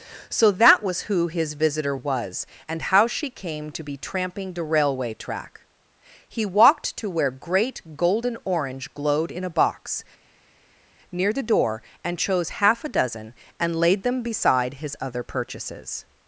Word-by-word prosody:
So 220 -2 +5
that 215 +3 +8
was 185 -3 -2
who 180 -5 +1
his 165 -2 -2
visitor 150 -2 0
was, 130 -8 -3 0.2
and 160 0 -5
how 200 +6 +5
she 285 +4 -3
came 155 -9 -7
to 160 - -7
be 145 -2 -7
tramping 185 +4 -5
the 170 -1 -4
railway 140 -7 +1
track! - - -9 0.6
He 220 -2 -3
walked 220 - +5
to 210 - -4
where 160 -6 +1
great 185 - -1
golden 225 +9 +1
orange 140 -7 -3
glowed 150 +3 0
in 180 +2 -6
a 180 - -3
box, 165 - 0 1.1
near 185 +3 +1
the 275 - -3
door, 110 - +1 0.2
and 175 +1 -3
chose 180 -2 0
half 215 +3 +3
a 305 - -4
dozen 115 - -2 0.2
and 170 -1 0
laid 170 +4 +3
them 250 0 0
beside 130 - +1
his 140 0 -7
other 125 -2 -5
purchases. - - -6
170 Hz, 160 wpm, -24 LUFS, 140-200 Hz, 1.1 s, that